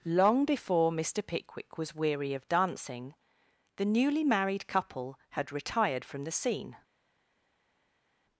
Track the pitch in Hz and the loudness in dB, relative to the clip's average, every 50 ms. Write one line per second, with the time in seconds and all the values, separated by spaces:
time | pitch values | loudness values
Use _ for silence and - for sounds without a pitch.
0 | _ 170 165 180 190 208 233 269 285 294 294 - - - 185 165 165 165 165 160 | _ 2 4 6 6 6 6 4 2 2 0 -2 0 0 4 4 4 4 2 0
1 | 160 - - - - - 170 - - - - - - _ - - 160 - 156 156 | -4 -2 -4 -4 -4 -2 -6 -6 -6 -8 -14 -14 -14 _ -8 -8 -8 -8 -4 -2
2 | 156 156 147 143 143 139 135 135 _ _ 170 175 190 185 - - - - 127 120 | 0 0 0 0 -2 -4 -4 -6 _ _ 2 2 2 2 -2 -6 -8 -10 -10 -10
3 | 123 131 156 _ _ _ _ _ _ _ _ _ _ _ _ - 202 208 214 233 | -10 -14 -16 _ _ _ _ _ _ _ _ _ _ _ _ -2 0 2 4 4
4 | 262 285 285 311 320 285 226 196 196 196 196 202 - - - 190 - _ - 135 | 4 4 2 2 2 2 2 2 2 0 -2 -4 -6 -2 -2 -2 -2 _ -8 -8
5 | 123 131 135 _ _ _ - 139 143 - 139 147 - - - 233 214 165 135 127 | -8 -8 -10 _ _ _ -6 -6 -4 -4 -6 -6 -6 -2 0 2 2 2 0 -4
6 | - - - 139 139 160 - - - 254 208 135 113 - - - _ _ _ _ | -6 -8 -8 -8 -6 -6 -6 -4 -2 -2 -4 -4 -6 -10 -14 -18 _ _ _ _
7 | _ _ _ _ _ _ _ _ _ _ _ _ _ _ _ _ _ _ _ _ | _ _ _ _ _ _ _ _ _ _ _ _ _ _ _ _ _ _ _ _
8 | _ _ _ _ _ _ _ | _ _ _ _ _ _ _